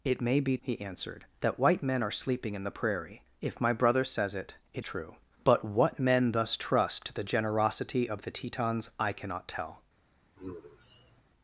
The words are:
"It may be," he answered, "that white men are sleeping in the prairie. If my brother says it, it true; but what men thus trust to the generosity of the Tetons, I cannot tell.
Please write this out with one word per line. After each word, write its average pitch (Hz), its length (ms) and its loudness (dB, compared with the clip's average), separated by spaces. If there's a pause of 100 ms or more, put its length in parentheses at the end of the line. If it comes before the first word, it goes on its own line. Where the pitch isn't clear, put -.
"It 127 160 0
may 123 200 2
be," 135 200 0
he 120 200 -4
answered, 95 460 -8 (160)
"that 117 180 0
white 151 200 4
men 131 220 0
are 104 80 -2
sleeping 120 460 -2
in 98 80 -6
the 98 80 -4
prairie. 98 500 -2 (180)
If - 200 -6
my 120 120 2
brother 120 320 4
says 101 300 0
it, - 220 -8 (180)
it 120 100 -6
true; 85 320 -8 (300)
but 123 200 8
what 113 360 2
men 127 320 4
thus 113 240 0
trust - 500 0
to - 60 -8
the 104 120 -4
generosity 110 880 0
of 101 120 -6
the - 100 -8
Tetons, 113 680 -2
I 107 140 0
cannot 92 340 -6
tell. - 380 -8 (1600)